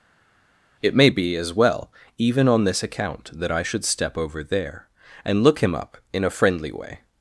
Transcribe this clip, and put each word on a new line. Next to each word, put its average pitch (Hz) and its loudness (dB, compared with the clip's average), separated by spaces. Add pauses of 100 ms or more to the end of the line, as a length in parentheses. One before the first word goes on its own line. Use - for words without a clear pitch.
(800)
It 101 0
may 135 8
be 90 2
as 85 -6
well, 113 2 (280)
even 120 2
on 113 4
this 92 0
account, - -8
that 82 -4
I 82 -2
should - -6
step - -4
over 78 -6
there, 90 -6 (380)
and 101 0
look 151 6
him 92 2
up - -10 (160)
in 95 -2
a 90 2
friendly 87 0
way. - -14 (200)